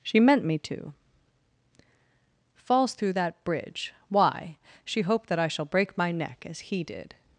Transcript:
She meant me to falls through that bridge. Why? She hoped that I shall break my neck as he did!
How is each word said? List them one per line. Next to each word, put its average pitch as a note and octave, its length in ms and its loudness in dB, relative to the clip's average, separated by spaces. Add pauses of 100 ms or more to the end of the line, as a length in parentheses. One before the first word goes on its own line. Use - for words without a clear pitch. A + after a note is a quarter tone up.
She - 160 2
meant B3+ 240 6
me D#3+ 160 0
to - 340 -10 (1800)
falls C4 220 4
through G3 180 -2
that F3+ 320 -2
bridge. - 500 -6 (160)
Why? F3 460 2 (280)
She - 180 -2
hoped G#3+ 260 0
that E3 120 0
I E3 80 0
shall D3+ 180 -6
break G3 320 -2
my F3 140 0
neck D#3+ 360 -6
as E3 120 -12
he F3+ 240 -6
did! - 320 -12 (220)